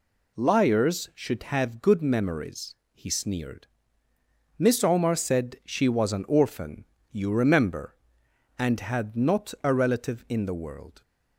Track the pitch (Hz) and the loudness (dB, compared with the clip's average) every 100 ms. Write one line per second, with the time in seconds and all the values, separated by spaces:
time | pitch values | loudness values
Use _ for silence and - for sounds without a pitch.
0 | _ _ _ - 131 220 175 107 135 175 | _ _ _ -2 2 4 4 4 2 -2
1 | - - - 120 - 139 127 117 190 190 | -10 -14 -6 -6 -2 -2 -2 0 2 2
2 | 147 117 95 80 80 - - - _ _ | 2 0 0 -4 -8 -12 -16 -18 _ _
3 | 92 - 107 90 69 - _ _ _ _ | -8 -6 -4 -6 -8 -14 _ _ _ _
4 | _ _ _ _ _ - 190 247 180 180 | _ _ _ _ _ 2 2 4 2 2
5 | 165 165 - 127 123 - - - 131 117 | 2 0 0 0 0 -12 -12 0 2 2
6 | 107 98 92 151 135 - 76 - - _ | 0 -2 2 2 2 0 -12 -12 -18 _
7 | _ 107 98 107 131 160 104 80 69 _ | _ -4 -2 2 4 4 2 -2 -12 _
8 | _ _ _ _ _ - 123 113 - 123 | _ _ _ _ _ -4 -2 -2 -2 -4
9 | 107 113 135 202 - - 139 131 127 123 | -2 0 0 0 -4 -4 0 2 2 0
10 | - 117 - 117 95 87 80 69 71 - | -4 -10 -6 -4 -2 -4 -8 -12 -18 -20
11 | _ _ _ | _ _ _